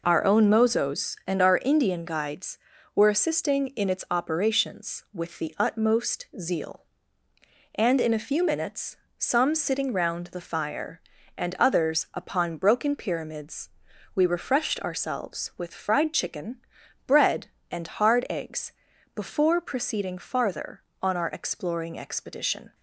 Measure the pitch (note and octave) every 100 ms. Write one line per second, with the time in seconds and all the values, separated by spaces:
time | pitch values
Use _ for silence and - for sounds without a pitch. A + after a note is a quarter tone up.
0 | F3 E3+ F#3 G#3+ G#3+ G#3+ A#3+ F3+ C#3 C#3+
1 | - - - F#3+ F#3 F#3 C4 D4+ A3+ F3
2 | E3 D#3+ D3 D#3 - - _ - _ -
3 | G#3 G#3 E4 D#4 - C#4 C4+ - G3 F#3
4 | - F3 E3+ E3 G#3+ G#3+ - - - -
5 | _ F3+ E3 - E3 - A3+ - A3 A3+
6 | - - - A#3 E3 E3+ - - _ _
7 | _ _ _ _ _ _ _ - A#3 C4
8 | A#3 A3 - D4 F4+ D3+ D#3+ - - -
9 | _ _ - A#3+ C4+ D#4 - C4+ C4+ G3
10 | E3+ E3+ F3 F3+ - D#3+ D3+ A#2+ - E3+
11 | _ - - - F3 - - F#3 D#3+ D#3+
12 | - E3 - F#3 E3+ D#3+ F#3+ B3 C#4+ C#4+
13 | - E3+ D#3 D#3 D3 - - _ - -
14 | - - F3+ F3 - C#4 - - E3+ D#3+
15 | D#3+ C#3+ - - - - F3 - - A#3
16 | D#4 - - D3 F3 C4 _ _ - _
17 | - D4 F#3 D#3+ - _ _ F3 E3 -
18 | G#3+ A#3+ - D#3+ - - - _ _ _
19 | _ - G3 - D#4 E4+ E4+ B3+ - G#3
20 | F#3+ F3+ - B3+ A3+ F3+ - - _ _
21 | F#3+ F3+ E3+ - - - F3+ E3+ E3 E3
22 | - - - - - - - _